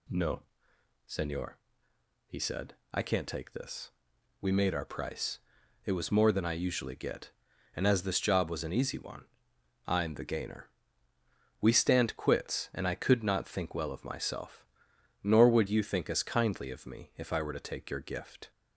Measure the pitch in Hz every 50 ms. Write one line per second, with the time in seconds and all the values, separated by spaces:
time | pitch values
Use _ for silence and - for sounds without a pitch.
0 | _ - - 90 87 78 65 - - _ _ _ _ _ _ _ _ _ _ _
1 | _ - - - 78 73 71 69 62 - - _ _ _ _ _ _ _ _ _
2 | _ _ _ _ _ _ - 80 - - - - 69 - - _ _ _ - 95
3 | - - 113 95 73 - - 69 64 - _ - - - - - - - _ _
4 | _ _ _ _ _ _ _ _ - 95 95 98 101 98 80 76 71 - - -
5 | 69 - - - - - - - _ _ _ _ _ _ _ _ _ - 95 87
6 | 82 - 104 104 107 110 101 95 87 85 82 85 87 90 87 - - 67 60 -
7 | - 65 - - - - _ _ _ _ _ _ _ _ _ - 92 104 101 90
8 | 85 95 87 - - 104 98 92 90 80 82 78 80 80 87 117 139 131 - -
9 | - - - - - _ _ _ _ _ _ _ _ _ _ _ _ - 87 90
10 | 85 80 76 - 71 - 82 78 65 50 50 - - _ _ _ _ _ _ _
11 | _ _ _ _ _ _ _ _ _ _ _ _ 104 110 117 - - - 127 127
12 | 120 110 - - - - 127 - - - - - - - - - 92 90 87 -
13 | - - 127 113 110 104 98 85 - - - 95 85 - - 82 78 76 67 -
14 | - - - - - - - - - - - - _ _ _ _ _ _ _ _
15 | _ _ _ _ - 101 107 110 120 123 117 117 104 98 104 110 104 - - 90
16 | 82 - - - - - - 117 117 110 98 - - 65 64 - - - 60 55
17 | - - _ - 78 - 80 80 78 76 73 71 - - 76 71 - - - 69
18 | 69 - 62 65 - - - - - - _ _ _ _ _